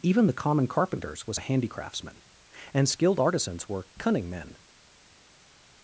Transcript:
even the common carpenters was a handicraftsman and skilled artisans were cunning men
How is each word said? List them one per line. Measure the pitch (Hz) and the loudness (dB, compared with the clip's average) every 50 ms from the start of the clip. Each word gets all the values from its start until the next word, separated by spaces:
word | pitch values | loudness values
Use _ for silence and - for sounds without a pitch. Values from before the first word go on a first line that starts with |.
| - | 4
even | 175 185 240 226 | 4 6 6 6
the | 170 131 | 4 4
common | - - 151 151 151 131 | 2 0 2 4 4 2
carpenters | - - - 185 - - - - 76 76 - - | 2 2 2 2 2 -2 -6 -6 -8 -10 -10 -8
was | - 107 | -8 -8
a | - | -6
handicraftsman | - - 131 131 120 107 - - - - - - - - - - - - _ _ _ _ - - - - - | -2 0 0 0 0 -2 -6 -8 -10 -8 -10 -10 -12 -12 -16 -18 -20 -20 _ _ _ _ -20 -20 -18 -2 2
and | 139 139 135 | 2 2 2
skilled | - - 160 180 196 139 | 2 2 2 2 4 4
artisans | 131 160 180 - - - 87 87 - - | 2 2 2 0 -4 -4 -6 -8 -8 -6
were | 101 95 - - - - | -6 -6 -6 -10 -14 -2
cunning | - 226 220 139 92 87 | 0 0 0 0 0 -4
men | 90 87 73 - - - - _ - - - - - - - - - - - - - _ - - - - - - - - | -8 -10 -10 -14 -18 -20 -20 _ -20 -20 -20 -20 -20 -20 -20 -20 -20 -20 -20 -20 -20 _ -20 -20 -20 -20 -20 -20 -20 -20